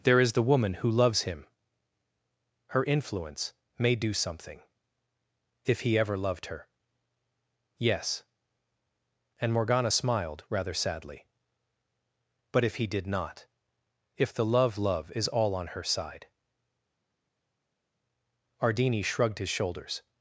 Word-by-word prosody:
There 125 -2 +8
is 125 -3 +4
the 120 - +4
woman 115 -6 +3
who 120 - 0
loves 115 -2 +5
him 85 -7 -7 1.2
her 130 - +1
influence 100 - -2 0.2
may 120 +1 +4
do 110 -2 -2
something" 85 -4 -4 1.0
"If - - +1
he 115 -2 +2
ever 105 -2 +2
loved 95 -2 -4
her - - -11 1.1
yes" - - 0 1.2
and 120 -1 0
Morgana 115 +1 +2
smiled 110 -10 +1
rather - - -2
sadly - - -4 1.3
"But 125 - +4
if 115 - 0
he 115 - -1
did 100 -2 -4
not 95 -6 -5 0.7
if - - +1
the 115 - 0
love 125 0 +3
love 95 -5 -1
is 110 - +2
all 110 -4 +1
on 90 -2 -6
her - - -7
side" - - -2 2.3
Ardini 120 -2 +2
shrugged 115 +2 +1
his 95 - -4
shoulders. 90 - -3
110 Hz, 120 wpm, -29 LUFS, 95-120 Hz, 2.3 s, There